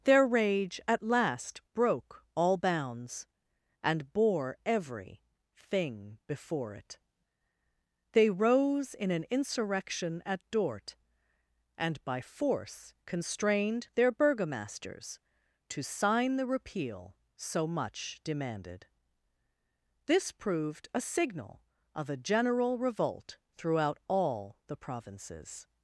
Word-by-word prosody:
Their 270 0 +9
rage 200 -6 +2
at 225 -1 +3
last 225 - +1
broke 230 - +1
all 175 +4 +4
bounds, 135 -10 -2 0.6
and 155 -3 0
bore 175 -12 +3
every 130 - -3 0.3
thing 110 - -4
before 145 -6 -5
it. 100 - -16 1.1
They 220 -1 +8
rose 260 +7 +4
in 195 -3 -2
an 165 -2 -1
insurrection 195 -9 -1
at 190 -2 -3
Dort, 135 - -1 0.8
and 165 -4 -2
by 125 -1 -3
force 280 - -3
constrained 210 +6 0
their 245 +1 +6
burgomasters 185 - -1 0.5
to 145 - -6
sign 240 - +2
the 265 - 0
repeal 130 - -5 0.2
so 160 -1 -2
much 165 -2 -5
demanded. 115 - -6 1.2
This 360 +5 +3
proved 155 -6 -3
a 250 - 0
signal 340 +6 -2 0.3
of 155 -1 -6
a 140 - -3
general 245 - +2
revolt 245 -7 -2 0.2
throughout 160 -3 +1
all 130 - -1
the 150 - -8
provinces. 100 - -11
180 Hz, 105 wpm, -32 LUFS, -, 1.2 s, Their